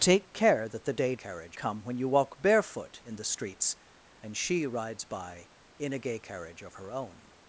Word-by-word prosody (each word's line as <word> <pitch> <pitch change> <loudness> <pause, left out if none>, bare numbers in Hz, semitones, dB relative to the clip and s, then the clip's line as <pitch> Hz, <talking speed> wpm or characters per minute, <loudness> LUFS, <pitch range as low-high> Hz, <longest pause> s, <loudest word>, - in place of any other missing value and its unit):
Take 185 +1 +7
care 215 - +5
that 110 +1 -10
the 140 - 0
day 130 -1 +1
carriage 115 - -11
come 105 0 -4
when 125 0 -5
you 130 +1 0
walk 140 +1 +3
barefoot 210 +1 +3
in 115 -2 -11
the 105 - -9
streets, 95 -4 +1 0.5
and 105 -1 -8
she 170 +6 +2
rides 115 -4 -4
by 90 -1 -10 0.3
in 145 -2 -4
a 135 - -3
gay 115 -1 -4
carriage 85 -2 -12
of 90 -3 -16
her 95 0 -13
own. 130 -1 -9
115 Hz, 200 wpm, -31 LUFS, 105-140 Hz, 0.5 s, Take